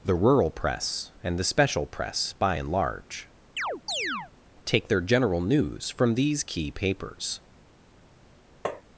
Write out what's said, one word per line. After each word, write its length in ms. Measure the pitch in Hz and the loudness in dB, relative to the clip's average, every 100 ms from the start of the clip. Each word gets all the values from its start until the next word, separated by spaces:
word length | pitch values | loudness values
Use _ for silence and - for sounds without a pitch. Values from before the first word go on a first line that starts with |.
The 120 | - | 2
rural 340 | 87 107 139 82 | 4 6 6 4
press 640 | - 73 62 - - - - | 0 -2 -2 -4 -6 -10 -8
and 160 | 90 87 | -4 0
the 60 | |
special 420 | 90 - 143 - | 2 4 2 2
press 480 | 73 - - - - | -4 -4 -4 -4 -6
by 240 | - 98 | 0 0
and 140 | 82 69 | 0 0
large, 640 | 90 73 50 - - - - - - 855 - - - 1077 1077 762 - - - - | 0 0 -4 -12 -14 -14 -20 -14 -6 -6 -6 -8 -6 -4 -6 -8 -18 -20 -14 0
take 240 | 113 - | 0 2
their 100 | 98 | 0
general 400 | 90 120 120 85 | 4 2 4 2
news 500 | 90 147 78 55 - | 2 2 0 -4 -10
from 260 | - 123 117 | 0 0 2
these 280 | 147 147 | 0 -2
key 260 | - 85 73 | -4 -4 -4
papers. 720 | - 95 98 - - - - - - - - - - - - - - - - - - - | -2 -2 -2 -8 -10 -10 -10 -14 -20 -20 -20 -20 -20 -20 -20 -20 -20 -20 -10 -10 -10 -18